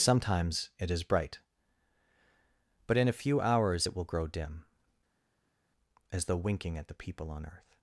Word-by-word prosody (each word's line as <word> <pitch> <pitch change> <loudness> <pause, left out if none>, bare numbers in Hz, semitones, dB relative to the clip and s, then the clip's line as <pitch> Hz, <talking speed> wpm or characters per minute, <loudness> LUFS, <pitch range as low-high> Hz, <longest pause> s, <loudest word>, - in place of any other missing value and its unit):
Sometimes 95 -10 +3
it 90 - -3
is 85 -1 0
bright, - - 0 1.5
but 115 - +4
in 125 0 +6
a 120 - +4
few 140 +4 +1
hours 105 -9 +4
it - - -3
will 90 - -3
grow 80 -2 -3
dim, 80 0 -8 1.5
as 90 -2 -1
though 90 - +1
winking 90 -3 -3
at 75 - -11
the - - -15
people 80 0 -9
on 75 +1 -10
earth. 90 +3 -20
90 Hz, 160 wpm, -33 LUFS, 80-110 Hz, 1.5 s, in